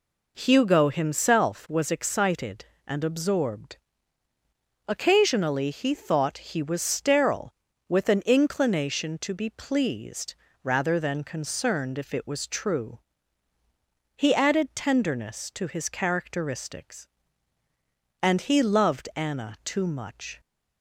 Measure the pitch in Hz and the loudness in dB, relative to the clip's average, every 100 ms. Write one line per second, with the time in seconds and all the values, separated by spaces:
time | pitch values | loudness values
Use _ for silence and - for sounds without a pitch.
0 | _ _ _ - - 262 220 170 147 170 | _ _ _ -6 4 6 6 6 4 2
1 | 156 147 - 226 131 98 - 160 156 165 | -2 0 4 4 4 -2 -4 -2 0 -4
2 | - - 196 170 120 95 - _ - 147 | -2 0 0 0 -6 -10 -18 _ -8 -4
3 | 160 165 170 190 131 107 - - _ _ | -4 -4 -2 0 0 -4 -14 -20 _ _
4 | _ _ _ _ _ _ _ _ - 214 | _ _ _ _ _ _ _ _ -8 0
5 | - 403 415 220 160 139 139 - 262 285 | 4 4 4 2 0 0 -2 -4 -4 -4
6 | - 156 135 - - 170 147 170 - - | 0 2 2 -2 -8 -6 -4 -4 -2 -2
7 | - 277 262 110 - _ _ _ _ 180 | 2 4 4 0 -8 _ _ _ _ 0
8 | 214 202 196 262 285 - 262 175 143 - | 2 2 4 4 4 2 0 2 0 -4
9 | 160 160 - 185 220 - - 277 254 110 | -6 -8 -8 -6 -6 -8 -4 -2 0 -4
10 | 117 - - - _ _ 131 131 143 170 | -10 -12 -12 -16 _ _ 0 0 2 0
11 | 151 143 147 160 151 - 247 170 131 131 | 0 -4 -6 -8 -6 -4 -2 -2 -4 -6
12 | 139 139 - 143 - - 220 156 110 117 | -6 -6 -6 -8 -8 -6 -2 -2 -4 -14
13 | _ _ _ _ _ _ _ _ _ _ | _ _ _ _ _ _ _ _ _ _
14 | _ - 285 - 277 311 285 - 285 262 | _ 0 2 4 4 2 0 -4 0 2
15 | 180 127 107 - - - 170 170 - - | 2 -2 -6 -10 -14 -8 -6 -6 -8 -2
16 | 185 180 - 175 151 123 - - _ - | -2 -2 -4 -6 -4 -6 -10 -14 _ -20
17 | - _ _ _ _ _ _ _ _ _ | -20 _ _ _ _ _ _ _ _ _
18 | _ _ 185 185 - 285 233 208 196 131 | _ _ 0 2 2 2 4 4 4 0
19 | - - 156 139 110 101 - 196 180 143 | -8 -6 -4 -4 -8 -10 -6 -4 -2 -4
20 | 101 - - - _ _ _ _ | -8 -12 -16 -16 _ _ _ _